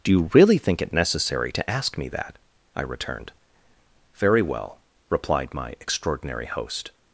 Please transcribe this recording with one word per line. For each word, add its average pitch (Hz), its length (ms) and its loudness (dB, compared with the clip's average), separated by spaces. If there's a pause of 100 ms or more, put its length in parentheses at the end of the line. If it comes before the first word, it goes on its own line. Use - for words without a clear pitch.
"Do 98 80 2
you 87 220 4
really 196 240 10
think 90 240 0
it - 120 -6
necessary 71 580 -2
to - 200 -4
ask 131 280 -6
me 67 100 -6
that?" - 300 -10 (360)
I 69 100 -6
returned. 62 500 -10 (800)
"Very 107 260 4
well," 58 380 -6 (300)
replied 71 440 -2
my 64 180 -8 (100)
extraordinary 69 640 -6
host. - 460 -10 (220)